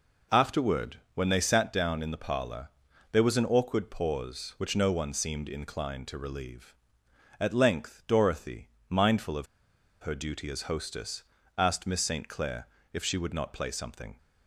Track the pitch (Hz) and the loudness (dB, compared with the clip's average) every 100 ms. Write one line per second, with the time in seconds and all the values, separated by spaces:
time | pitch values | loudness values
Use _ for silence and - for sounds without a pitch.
0 | _ _ _ 117 139 - 120 73 58 - | _ _ _ 4 4 2 2 2 -2 -12
1 | _ - 92 92 - 113 107 95 85 80 | _ -2 2 2 4 2 4 0 0 0
2 | 78 80 - 69 62 58 69 _ _ _ | -4 -6 -4 -4 -4 -10 -14 _ _ _
3 | _ 110 117 120 117 123 123 110 92 - | _ 4 6 4 4 4 4 -2 -2 -4
4 | 85 69 64 - - - 95 104 98 85 | -2 -2 -6 -10 -14 -8 -2 2 2 2
5 | 73 69 80 76 71 71 73 - 71 67 | -2 -4 -4 -4 -6 -8 -8 -6 -6 -6
6 | 64 73 69 69 64 62 - _ _ _ | -10 -8 -8 -8 -10 -14 -20 _ _ _
7 | _ _ _ - 104 117 127 82 - - | _ _ _ -4 0 4 4 4 -6 -18
8 | - 113 104 80 - 57 - _ _ 92 | 4 6 6 2 -8 -14 -16 _ _ 4
9 | 104 110 - 73 69 _ _ _ _ _ | 4 4 0 -6 -8 _ _ _ _ _
10 | 80 73 76 76 73 67 - 80 - 64 | -8 -6 -6 -6 -8 -8 -4 -6 -4 -10
11 | 57 - _ _ _ - 92 - 95 90 | -10 -12 _ _ _ 0 2 2 -4 -2
12 | - 80 - - 73 60 - _ _ 85 | -2 -4 -6 -6 -4 -6 -12 _ _ -6
13 | - 92 85 78 65 - 65 - 60 - | -2 -2 -2 -4 -6 -6 -6 -6 -10 -12
14 | 55 53 _ _ | -14 -14 _ _